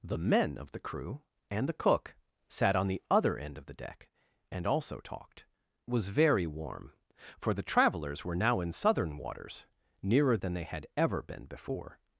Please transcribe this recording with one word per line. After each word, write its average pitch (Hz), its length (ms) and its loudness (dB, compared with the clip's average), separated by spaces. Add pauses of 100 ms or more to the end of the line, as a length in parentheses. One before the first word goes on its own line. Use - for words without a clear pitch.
The - 140 -2
men 95 400 2
of 67 140 -12
the - 80 -8
crew, 80 420 -6 (280)
and 113 200 0
the 170 40 -4
cook, - 420 2 (320)
sat 98 280 2
on 98 120 2
the 95 220 -2
other 170 280 4
end 69 200 -8
of 71 100 -14
the - 60 -14
deck, - 360 -12 (420)
and 90 140 -4
also 107 340 0
talked. - 460 -14 (440)
Was 113 200 0
very 117 360 4
warm, 76 480 -8 (460)
for 110 140 0
the 95 100 -2
travelers 87 640 0
were 87 100 -2
now 107 240 2
in 85 140 -2
southern 110 440 0
waters, - 480 -10 (360)
nearer 120 380 4
than 90 140 -2
they 87 100 -4
had 78 220 -8 (100)
ever 113 260 0
been - 220 -10
before. - 540 -10 (220)